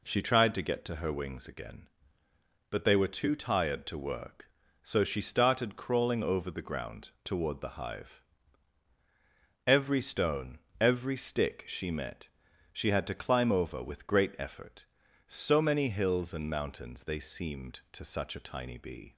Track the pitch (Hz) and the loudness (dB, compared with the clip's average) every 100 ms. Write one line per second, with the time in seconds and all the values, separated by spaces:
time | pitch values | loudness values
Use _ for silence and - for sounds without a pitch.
0 | - 104 - 117 113 101 82 - - 80 | -2 -2 4 6 6 4 -2 -4 -4 -4
1 | 80 73 69 65 - - 55 - - _ | -2 -2 -6 -8 -12 -12 -14 -14 -20 _
2 | _ _ _ _ _ _ _ 101 107 101 | _ _ _ _ _ _ _ 0 6 6
3 | 95 - - 147 - 98 80 71 - 78 | 4 2 0 0 2 2 2 0 -6 -6
4 | 69 62 - - - _ _ _ - 110 | -4 -6 -8 -16 -20 _ _ _ -2 2
5 | 98 104 - - 123 127 113 - - 120 | 2 0 0 4 4 4 -4 -8 -2 0
6 | 120 117 82 92 87 85 - 69 58 55 | 2 0 2 0 -2 -8 -6 -6 -6 -10
7 | - _ - 92 80 71 65 73 60 52 | -18 _ -6 -2 -2 -2 -8 -8 -8 -8
8 | - - _ _ _ _ _ _ _ _ | -14 -20 _ _ _ _ _ _ _ _
9 | _ _ _ _ _ _ - 139 139 139 | _ _ _ _ _ _ 4 4 4 0
10 | - - 87 71 65 64 _ - 117 123 | 0 0 0 0 -6 -16 _ 4 4 4
11 | 127 131 - - 95 - - - 90 78 | -2 -2 0 2 0 0 -10 -6 -4 -4
12 | 65 - - _ _ _ _ - 110 98 | -4 -10 -20 _ _ _ _ -4 2 2
13 | 90 98 - 123 120 95 82 67 64 71 | 0 -6 2 2 4 2 2 -4 -8 -10
14 | - 101 98 - 69 - - - _ _ | 2 4 4 -2 -8 -8 -18 -20 _ _
15 | _ _ _ - - 147 156 147 139 101 | _ _ _ -4 4 4 6 2 0 2
16 | 95 90 85 82 78 76 71 - 60 60 | 2 2 0 -4 -2 -2 -4 -8 -12 -10
17 | - 78 - - 85 69 64 - _ - | -6 -4 -4 -4 -4 -6 -10 -14 _ -10
18 | - - 71 - - 69 64 60 64 60 | -4 -4 -4 -8 -8 -10 -10 -12 -12 -14
19 | 50 | -14